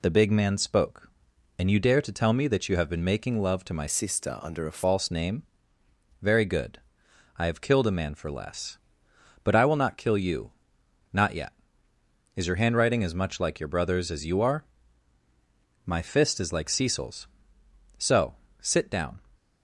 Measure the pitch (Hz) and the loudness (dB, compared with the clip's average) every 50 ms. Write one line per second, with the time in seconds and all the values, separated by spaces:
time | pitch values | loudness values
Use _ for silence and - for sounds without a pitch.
0 | - 92 82 107 107 101 107 107 104 101 98 95 - - - 104 73 - - - | 0 4 4 4 4 4 4 2 2 2 0 -2 -4 0 2 0 0 0 -4 -20
1 | - _ _ _ _ _ _ _ _ _ _ - 87 92 104 104 95 127 127 143 | -20 _ _ _ _ _ _ _ _ _ _ -2 0 2 2 4 4 4 2 2
2 | - - 95 - 117 110 113 127 143 143 110 92 - - 95 85 85 76 87 82 | 0 -2 -4 0 2 2 2 2 2 0 0 -2 0 0 0 0 0 0 -2 -2
3 | 87 92 101 110 - 127 120 110 98 92 92 92 - - 87 78 73 73 - - | 0 0 0 0 0 -2 -2 0 0 0 -2 -2 -4 -6 -6 -6 -4 -4 -4 -4
4 | 107 98 - - - 73 62 - - 82 82 - 80 78 - - - 92 95 95 | -4 -4 -4 -6 -6 -6 -8 -8 -10 -8 -6 -6 -6 -6 -6 -2 0 2 2 0
5 | - - 87 82 82 90 107 147 - _ _ _ _ _ _ _ _ _ _ _ | 0 -2 -2 -2 -2 -2 -4 -6 -8 _ _ _ _ _ _ _ _ _ _ _
6 | _ _ _ _ 95 101 110 113 110 90 87 78 60 53 - - _ _ _ _ | _ _ _ _ 0 2 2 2 2 2 0 -2 -4 -4 -12 -20 _ _ _ _
7 | _ _ _ _ _ _ _ - 85 85 82 - - - 135 135 123 110 95 87 | _ _ _ _ _ _ _ -4 -2 -2 -2 -4 2 2 4 4 4 2 0 0
8 | 78 73 76 - - 78 71 58 50 50 - - - - - _ _ _ _ _ | -4 -4 -8 -8 -10 -10 -8 -8 -12 -12 -14 -14 -14 -14 -16 _ _ _ _ _
9 | _ _ _ _ _ - _ _ _ 104 95 110 123 147 156 147 135 113 - - | _ _ _ _ _ -20 _ _ _ 4 4 6 6 4 4 2 0 0 -2 -2
10 | - 123 107 101 95 90 80 62 52 55 _ _ _ _ _ _ _ _ _ _ | 0 2 2 2 2 0 -2 -4 -6 -12 _ _ _ _ _ _ _ _ _ _
11 | _ _ - 98 104 98 87 82 73 - _ _ _ _ _ _ _ _ _ _ | _ _ 2 2 2 2 0 -6 -10 -10 _ _ _ _ _ _ _ _ _ _
12 | _ _ _ _ _ _ _ 95 87 87 95 98 113 117 117 117 117 117 120 117 | _ _ _ _ _ _ _ -4 -2 -2 0 2 2 2 4 4 2 2 2 0
13 | 101 85 80 90 95 95 - - 92 80 73 - 78 73 80 87 87 85 90 90 | -2 -2 -2 -2 -4 -4 -2 -2 -2 -4 -2 -6 -8 -2 -2 0 0 2 0 0
14 | 87 82 85 73 76 80 90 98 113 127 143 156 - _ _ _ _ _ _ _ | -2 -4 -6 -6 -4 -2 0 2 2 0 0 -2 -6 _ _ _ _ _ _ _
15 | _ _ _ _ _ _ _ _ _ _ _ _ _ _ _ _ _ - 87 85 | _ _ _ _ _ _ _ _ _ _ _ _ _ _ _ _ _ -4 -4 -4
16 | 85 - - 143 151 - - - 95 80 87 80 78 - - - 131 120 - - | -4 0 2 2 2 2 0 -4 -4 -2 -2 -4 -2 -2 -2 -2 0 -2 -2 -4
17 | 65 - - - - - _ _ _ _ _ _ _ _ _ - _ _ - - | -6 -10 -12 -16 -18 -20 _ _ _ _ _ _ _ _ _ -20 _ _ -12 -8
18 | - - 135 107 78 - - - _ _ _ _ - - - 175 - - - 95 | 0 4 4 4 4 2 -4 -18 _ _ _ _ -6 0 0 0 0 0 -4 -4
19 | 80 62 - - - _ - _ _ _ _ _ | -4 -6 -10 -16 -20 _ -20 _ _ _ _ _